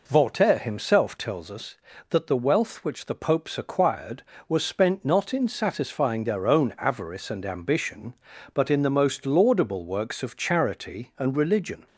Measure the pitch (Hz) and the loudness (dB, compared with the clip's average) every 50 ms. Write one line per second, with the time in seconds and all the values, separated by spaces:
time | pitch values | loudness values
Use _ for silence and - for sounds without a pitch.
0 | _ - 131 151 135 110 - - 190 226 165 110 - 117 107 110 - - 208 196 | _ 2 4 4 4 2 2 2 4 4 4 2 0 -6 -6 -6 0 4 4 4
1 | 123 101 - - - 117 101 87 82 - 101 113 - - - _ _ - - - | 4 2 -6 -10 -8 -8 -6 -8 -8 -12 -12 -12 -12 -16 -18 _ _ -20 -20 -20
2 | - _ - 165 - - 139 123 120 135 151 214 233 - - - - 165 123 - | -8 _ -2 -2 2 2 -2 0 2 2 2 2 2 0 -6 -8 -8 -8 -8 -8
3 | - - - _ - - 160 160 _ - - - 107 - - - 185 151 110 71 | -8 -8 -8 _ 0 0 0 0 _ -6 -10 -10 -8 -6 0 2 2 2 2 -2
4 | 73 92 123 - _ _ - - - _ 160 156 - - - - 190 180 190 196 | -8 -10 -12 -12 _ _ -20 -20 -6 _ -2 -2 -2 -4 2 2 4 4 4 0
5 | - 139 165 202 - - - 269 254 226 - - 220 190 - - 135 - - - | 0 2 2 2 2 0 -2 -2 -2 -2 -2 -2 -2 -2 -2 -2 -6 -4 0 0
6 | 147 120 113 113 110 117 107 98 92 110 139 160 143 113 - - - 131 127 - | 0 2 2 0 -2 -2 -2 0 2 4 4 4 4 0 -2 0 0 0 0 0
7 | 92 82 87 95 - - 110 98 92 98 92 90 85 87 151 165 - - - - | -8 -8 -8 -10 -6 -8 -8 -6 -6 -6 -8 -6 -2 -2 -2 -2 -2 -8 -10 -10
8 | 107 120 - _ _ - - - - - _ 143 131 - 147 143 143 139 139 139 | -14 -14 -14 _ _ -20 -20 -20 -20 -4 _ -2 2 2 2 2 2 2 2 4
9 | 139 139 - - - 135 139 170 202 247 247 185 147 101 101 92 85 82 95 101 | 2 2 0 -2 -4 0 4 4 4 4 4 2 2 0 -2 -6 -4 -4 -4 -4
10 | 113 117 - - - 120 - - - - 175 170 147 107 98 _ - 92 87 101 | -4 -4 -6 -8 -8 -8 -8 -8 -4 0 0 2 2 0 -2 _ -10 -12 -10 -12
11 | 127 _ _ - 135 131 131 147 151 165 208 214 160 - - - - _ _ | -12 _ _ -2 -2 0 2 0 2 2 2 0 0 -6 -12 -12 -14 _ _